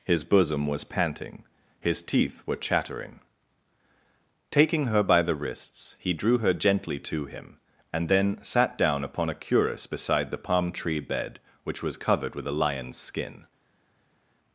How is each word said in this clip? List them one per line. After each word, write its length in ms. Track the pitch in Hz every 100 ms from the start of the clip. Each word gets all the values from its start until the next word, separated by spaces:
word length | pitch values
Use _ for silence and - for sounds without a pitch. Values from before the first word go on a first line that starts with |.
His 200 | - 87
bosom 420 | 73 98 80 73
was 180 | 73 73
panting, 600 | - - 82 73 55 - - _ _ _
his 220 | 87 85
teeth 400 | - 131 73 - -
were 80 |
chattering. 640 | 71 - 85 - 62 52 - _ _ _ _ _ _ _ _ _ _ _ _ _
Taking 380 | 147 156 156 131
her 160 | 107
by 180 | 95 87
the 140 | 85
wrists 600 | 76 69 60 - - - -
he 140 | -
drew 260 | 82 104 120
her 140 | 104
gently 460 | 87 101 98 - 71
to 260 | - 78
him, 320 | 69 55 50 - _ _ _
and 160 | 82 82
then 300 | 95 101 98
sat 360 | - 123 123 -
down 260 | 85 71
upon 260 | 69 - 80
a 60 |
cuirass 500 | 78 - 123 71 57
beside 480 | - 73 - 76 73
the 60 | 71
palm 340 | - 90 87
tree 300 | - 85 78
bed 380 | 71 65 55 58 _ _
which 200 | - -
was 140 | 80 71
covered 360 | - 92 67
with 140 | 69 67
a 60 |
lion's 440 | 73 76 69 64 -
skin. 480 | - - 60 - - _ _ _ _ _ _ _ _ _ _